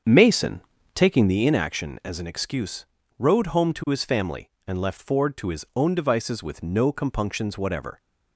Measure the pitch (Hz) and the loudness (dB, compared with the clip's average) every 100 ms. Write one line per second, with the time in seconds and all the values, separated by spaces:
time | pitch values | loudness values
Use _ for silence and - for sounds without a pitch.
0 | - 127 226 - 65 67 _ _ _ - | 8 8 8 4 -4 -8 _ _ _ 0
1 | 190 139 101 95 127 139 76 - 76 65 | 2 4 4 4 2 2 -2 -6 -10 -10
2 | 90 85 85 - - 135 98 - - _ | -10 -8 -8 -8 -6 -6 -6 -10 -16 _
3 | _ _ 127 226 185 170 170 156 151 139 | _ _ 2 2 2 0 0 -2 -2 -2
4 | - 120 92 65 - _ - 92 95 - | 0 -2 -2 -6 -12 _ -6 -2 -2 -4
5 | - 139 147 139 95 80 - 120 156 175 | -2 0 0 -2 -6 -6 -6 -2 0 0
6 | 139 117 - 117 80 - 82 98 131 - | 0 -2 -2 -6 -8 -8 -4 0 0 0
7 | 143 - 104 - 107 101 95 82 - - | -6 -4 -4 -4 -6 -4 -4 -4 -8 -16
8 | _ _ _ | _ _ _